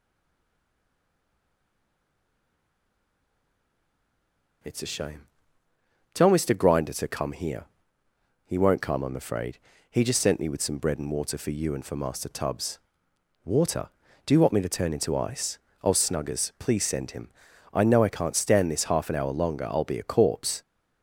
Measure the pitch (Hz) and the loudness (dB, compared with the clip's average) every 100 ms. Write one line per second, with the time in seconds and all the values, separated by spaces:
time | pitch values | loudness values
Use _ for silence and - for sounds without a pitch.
0 | _ _ _ _ _ _ _ _ _ _ | _ _ _ _ _ _ _ _ _ _
1 | _ _ _ _ _ _ _ _ _ _ | _ _ _ _ _ _ _ _ _ _
2 | _ _ _ _ _ _ _ _ _ _ | _ _ _ _ _ _ _ _ _ _
3 | _ _ _ _ _ _ _ _ _ _ | _ _ _ _ _ _ _ _ _ _
4 | _ _ _ _ _ _ - - 69 - | _ _ _ _ _ _ -14 -10 -8 -6
5 | 73 73 - _ _ _ _ _ _ _ | -8 -10 -20 _ _ _ _ _ _ _
6 | _ - 180 175 - 98 92 82 78 - | _ 4 6 6 2 4 6 6 2 -6
7 | 80 - 73 73 85 62 - _ _ _ | -6 -4 -6 -4 -4 -4 -10 _ _ _
8 | _ _ _ _ _ 92 95 92 - 69 | _ _ _ _ _ 2 4 4 0 -2
9 | 67 65 - 58 60 - _ _ _ 120 | -4 -8 -6 -6 -6 -10 _ _ _ 0
10 | 120 123 104 90 80 69 - 73 78 71 | 0 2 2 2 -2 -4 -4 -2 -2 -2
11 | 71 73 73 71 - 73 78 69 - 73 | -4 -4 -4 -6 -6 -4 -4 -4 -6 -6
12 | 67 - - - 73 62 - - _ _ | -6 -6 -12 -4 -4 -4 -8 -10 _ _
13 | _ _ _ _ - 120 170 - - _ | _ _ _ _ -2 0 0 -4 -8 _
14 | _ _ - 147 165 104 90 - 87 76 | _ _ 2 6 6 4 0 -2 -2 -2
15 | - 69 57 - - - _ _ 98 92 | -2 -2 -4 -6 -8 -8 _ _ 0 2
16 | - 85 71 62 - _ - 107 - 69 | 0 -2 -4 -6 -6 _ -2 0 -2 -4
17 | 65 - 57 _ _ - _ - 110 117 | -6 -12 -16 _ _ -20 _ 2 6 6
18 | 104 - 85 - - 104 87 76 - 80 | 4 0 -2 -2 4 4 4 -2 0 0
19 | - 76 69 69 85 71 62 67 76 62 | 0 -4 -2 -2 -2 -4 -4 -2 -2 -6
20 | - - 95 - - - _ _ _ _ | -2 4 4 2 -6 -8 _ _ _ _